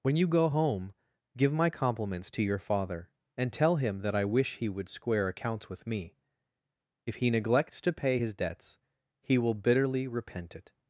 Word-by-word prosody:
When 135 +1 +3
you 180 +3 +4
go 165 -1 +4
home 140 -12 0 0.4
give 140 +2 +4
my 165 +2 +3
compliments 110 - -2
to 110 - -2
your 100 -1 +1
father 95 -4 -3 0.2
and 125 -1 -1
tell 160 +3 +4
him 110 -9 -1
that 105 0 -2
I 100 - +2
wish 125 +6 +1
he 115 - -3
would 95 -2 -6
square 105 -1 -1
accounts 110 +3 -5
with 95 - -13
me. 105 -7 -6 0.9
If - - -6
he 125 -1 +2
neglects 115 +6 +2
to 180 - +2
pay 135 -5 +1
his 115 -3 -1
debts - - -6 0.4
he 130 - +3
will 115 -2 +1
bitterly 130 +4 +3
repent 110 -8 -8
it. - - -18
115 Hz, 185 wpm, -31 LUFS, 100-135 Hz, 0.9 s, you